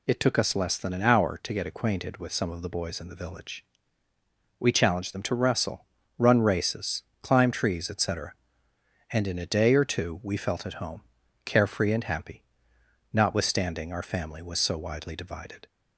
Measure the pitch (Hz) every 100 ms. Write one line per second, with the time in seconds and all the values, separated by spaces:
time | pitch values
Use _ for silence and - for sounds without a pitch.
0 | - 120 135 - 107 101 87 - 95 92
1 | 110 117 85 - - 104 87 - 113 98
2 | - - 85 - 87 85 87 87 85 -
3 | 87 82 87 90 - - _ _ _ _
4 | _ _ _ _ _ _ 123 - 110 87
5 | 90 95 - 120 127 117 - - _ _
6 | _ - 120 123 107 92 - - - -
7 | _ _ - 131 127 - 117 87 87 101
8 | - 85 73 - _ _ _ _ _ _
9 | _ 113 98 87 87 107 113 139 139 -
10 | 85 82 107 98 - 87 95 - 85 85
11 | _ _ _ _ - 113 104 - 107 110
12 | - 82 - - _ _ _ _ _ _
13 | _ 110 101 104 - - 90 85 80 87
14 | - 92 78 78 87 85 - 82 85 78
15 | 80 80 90 85 80 - - _ _